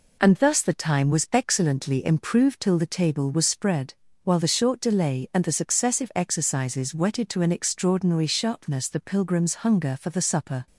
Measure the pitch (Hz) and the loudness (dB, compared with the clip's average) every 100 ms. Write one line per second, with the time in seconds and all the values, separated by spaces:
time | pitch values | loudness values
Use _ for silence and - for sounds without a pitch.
0 | _ _ 196 185 285 302 - - 160 143 | _ _ 4 6 4 2 -2 -2 0 2
1 | 139 156 - 247 - - 160 135 - 135 | 2 0 0 -2 0 0 0 0 -2 -2
2 | - 160 - 233 269 - 202 170 165 - | 0 0 2 2 2 0 0 0 0 0
3 | 170 147 139 160 156 - 208 160 131 - | 0 0 -2 0 -2 0 -2 -2 -4 -12
4 | - _ 185 175 165 - 240 254 240 202 | -20 _ 0 2 2 2 0 0 0 2
5 | 156 131 131 185 170 - 170 - 240 247 | 2 -2 -2 -2 0 -2 -2 0 0 -2
6 | 254 - 180 - - 139 127 135 131 160 | -4 -4 -4 -4 -2 -2 -4 -4 -6 -2
7 | 190 233 220 185 170 175 - - 180 185 | -2 -2 -4 0 0 0 -4 -2 0 2
8 | 185 165 156 - 226 233 - 135 - 156 | 2 0 0 -2 -2 -4 -6 -4 -4 -6
9 | - 196 190 175 170 - 226 208 147 131 | -2 -2 0 0 0 -2 0 2 0 -4
10 | 175 180 - 165 - 131 127 | -4 -4 -2 -2 -4 -8 -8